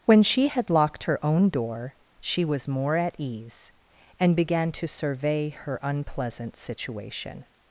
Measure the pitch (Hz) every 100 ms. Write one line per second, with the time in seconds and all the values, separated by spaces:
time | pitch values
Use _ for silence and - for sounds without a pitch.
0 | - 214 208 - 285 262 220 160 151 -
1 | - 147 151 160 196 135 117 113 127 _
2 | _ _ - - 165 143 - 135 139 160
3 | 175 - 139 110 113 - - _ _ _
4 | - - 180 165 165 170 165 - 160 -
5 | 147 131 147 151 151 - - 131 139 143
6 | 143 - 123 - - - - 117 - 107
7 | 107 - - 90 - _ _